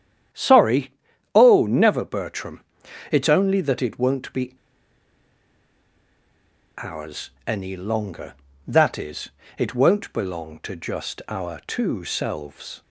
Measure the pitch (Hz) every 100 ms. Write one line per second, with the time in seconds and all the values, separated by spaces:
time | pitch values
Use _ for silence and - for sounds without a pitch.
0 | _ _ _ - - 262 117 131 127 _
1 | _ _ _ 214 247 190 107 127 214 139
2 | 95 104 87 - 92 78 _ _ - -
3 | - 143 139 160 196 196 139 127 120 -
4 | 127 135 131 131 127 _ _ _ _ _
5 | _ _ _ _ _ _ _ _ _ _
6 | _ _ _ _ _ _ _ - 95 80
7 | 78 73 - _ - 107 95 92 98 113
8 | 104 - 73 - _ _ - 127 147 -
9 | 76 - - _ - - 117 120 143 202
10 | - - 95 87 78 78 - 90 - 90
11 | - - - 101 87 80 - - 220 107
12 | 87 - 123 82 73 - - - _